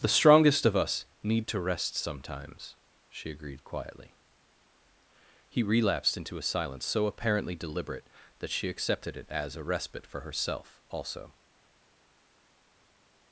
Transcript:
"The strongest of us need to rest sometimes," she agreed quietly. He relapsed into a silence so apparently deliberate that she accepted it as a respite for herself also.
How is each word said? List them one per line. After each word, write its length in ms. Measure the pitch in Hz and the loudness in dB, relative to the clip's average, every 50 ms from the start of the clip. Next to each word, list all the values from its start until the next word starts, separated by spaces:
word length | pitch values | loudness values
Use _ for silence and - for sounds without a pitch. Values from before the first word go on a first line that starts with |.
"The 60 | - | 2
strongest 580 | 113 - - - 156 151 156 156 151 139 - - | 4 2 8 10 10 10 10 10 6 4 6 2
of 100 | 113 95 | 4 4
us 300 | 95 82 - - - - _ _ _ | 4 2 2 -2 -6 -6 _ _ _
need 260 | - 107 113 113 110 - | -2 0 0 0 0 0
to 100 | - 98 | -4 -2
rest 360 | 87 90 90 82 - - - | 0 0 0 0 -2 -4 -4
sometimes," 800 | - - 85 73 69 - - 73 71 69 - - - - - - _ _ _ _ _ _ | -4 -4 -4 -6 -6 -8 -8 -8 -8 -8 -12 -14 -16 -16 -18 -18 _ _ _ _ _ _
she 220 | _ - - - 82 | _ -16 -10 -8 -8
agreed 340 | 76 76 76 73 69 67 _ | -8 -8 -8 -10 -10 -10 _
quietly. 520 | - - 71 - - - - - - - _ _ _ _ _ _ _ _ _ _ _ _ _ _ _ _ _ _ _ _ _ - - - - _ | -8 -6 -6 -6 -8 -12 -14 -18 -20 -20 _ _ _ _ _ _ _ _ _ _ _ _ _ _ _ _ _ _ _ _ _ -20 -20 -20 -20 _
He 160 | _ - 123 | _ -2 0
relapsed 540 | 113 101 110 117 113 101 85 73 - - - | 2 4 4 4 4 4 2 2 0 -2 -2
into 220 | - 82 - 87 82 | -2 -6 -6 -6 -6
a 40 | |
silence 440 | 80 - - 87 82 73 67 69 - | -4 -2 -2 -2 -2 -2 -6 -6 -6
so 200 | - - 113 107 | -2 0 0 0
apparently 480 | 104 - - - 113 107 104 69 78 90 | 0 -2 -2 0 2 2 2 0 -2 -6
deliberate 540 | 85 - 78 76 90 76 76 67 64 - - - - - - _ _ | -6 -6 -4 -4 -4 -4 -4 -8 -10 -10 -16 -20 -20 -20 -20 _ _
that 120 | - 82 | -8 -6
she 200 | - - - 90 | -4 -4 -4 -4
accepted 480 | 90 - - - 104 - - 85 71 71 | -4 -4 -2 -2 -2 -2 -2 -8 -8 -8
it 80 | - - | -10 -4
as 280 | 76 78 73 73 78 | -4 -4 -4 -4 -6
a 60 | 82 | -8
respite 440 | 76 80 90 87 - - - - - | -4 -2 -2 -2 -2 -6 -10 -12 -12
for 140 | - - 73 | -8 -10 -8
herself 600 | 71 78 73 - - - 78 - - - - - _ _ | -8 -6 -6 -4 -4 -2 -4 -6 -6 -14 -20 -20 _ _
also. 460 | - 80 73 - - - 52 - - _ _ _ _ _ _ _ _ _ _ _ _ _ _ _ _ _ _ _ _ _ _ _ _ _ _ _ _ _ _ _ _ _ _ _ _ _ _ _ | -8 -8 -6 -8 -10 -12 -12 -14 -20 _ _ _ _ _ _ _ _ _ _ _ _ _ _ _ _ _ _ _ _ _ _ _ _ _ _ _ _ _ _ _ _ _ _ _ _ _ _ _